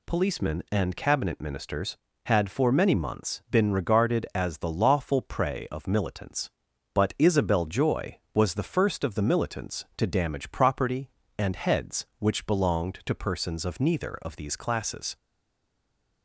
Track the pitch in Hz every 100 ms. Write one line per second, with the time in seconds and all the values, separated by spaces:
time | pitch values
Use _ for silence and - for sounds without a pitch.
0 | - 170 196 - 87 78 - 104 92 90
1 | - 147 98 - 76 69 - 76 87 -
2 | _ _ - 110 101 - 127 139 208 208
3 | - - - - _ 117 104 98 87 113
4 | 117 117 - 95 90 78 85 82 117 143
5 | - 135 - - 82 62 - 76 - 104
6 | 78 - - - - _ _ _ _ -
7 | 98 - 165 156 98 98 82 101 156 87
8 | - - _ 107 107 - - - 196 -
9 | 131 104 104 175 92 - 52 - - -
10 | 98 92 85 71 - - 131 - 127 127
11 | 139 _ _ - 101 92 185 90 60 -
12 | - _ 107 104 - 98 92 85 90 -
13 | - 101 - 87 - 82 90 - 143 165
14 | - - - - 73 - - 117 104 -
15 | - - _ _ _ _ _ _ _ _
16 | _ _